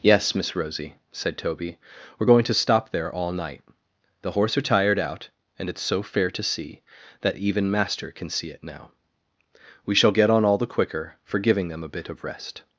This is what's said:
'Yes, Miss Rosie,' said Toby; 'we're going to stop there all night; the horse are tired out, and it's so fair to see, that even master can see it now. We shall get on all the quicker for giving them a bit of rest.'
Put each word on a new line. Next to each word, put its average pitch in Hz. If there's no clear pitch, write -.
'Yes, 104
Miss -
Rosie,' 78
said -
Toby; 85
'we're 110
going 120
to 117
stop -
there 82
all 87
night; 82
the 92
horse 104
are 139
tired 101
out, 80
and 90
it's 87
so 98
fair 95
to -
see, -
that 95
even 98
master 98
can -
see 80
it 73
now. 76
We 101
shall 104
get 107
on 110
all 101
the 117
quicker 82
for -
giving 101
them 82
a 78
bit 82
of -
rest.' -